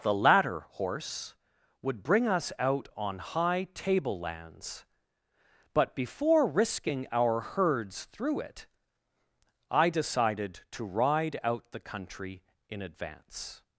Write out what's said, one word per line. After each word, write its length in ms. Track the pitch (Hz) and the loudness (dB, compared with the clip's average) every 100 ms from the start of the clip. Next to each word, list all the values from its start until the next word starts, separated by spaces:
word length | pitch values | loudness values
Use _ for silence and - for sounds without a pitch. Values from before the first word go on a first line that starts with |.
The 120 | 110 | 0
latter 480 | 101 123 190 156 85 | 4 8 8 6 -4
horse 720 | - - 95 123 - - - _ _ _ _ _ | -10 -4 -4 -4 -8 -10 -12 _ _ _ _ _
would 200 | 131 117 | -4 -4
bring 240 | 101 214 240 | 2 4 4
us 240 | 180 - - | 0 -2 -2
out 320 | 131 139 - - | 0 0 -4 -6
on 220 | 104 95 | -4 -4
high 480 | - 160 170 180 190 | -4 0 2 0 -4
tablelands, 1120 | - 196 190 135 92 85 82 82 85 - - - _ _ _ _ _ _ _ _ | -6 0 0 0 -4 -4 -6 -12 -14 -14 -14 -18 _ _ _ _ _ _ _ _
but 220 | 151 131 | 0 0
before 520 | - 123 - 302 320 226 | -2 -6 -2 4 4 4
risking 600 | 143 220 - - 135 131 | 2 0 -2 -4 -4 -2
our 300 | 120 120 113 | 2 4 2
herds 640 | - - 180 131 98 - | -2 2 2 2 -2 -10
through 340 | - - 269 285 | -16 -6 -4 -4
it, 260 | 80 - - _ _ _ _ _ _ _ _ _ _ | -6 -14 -20 _ _ _ _ _ _ _ _ _ _
I 200 | 139 170 | 2 4
decided 720 | 165 151 - 113 104 101 90 _ | 2 -2 2 2 2 -4 -8 _
to 120 | - | -10
ride 560 | 107 95 131 156 160 139 | -4 0 2 2 -2 -2
out 280 | 117 120 _ | -2 -4 _
the 80 | 113 | -14
country 640 | - 104 92 - 95 92 _ _ _ | -10 -10 -10 -10 -10 -10 _ _ _
in 120 | 104 | -8
advance. 800 | 95 - 82 73 _ - - - _ | -8 -8 -10 -10 _ -14 -14 -16 _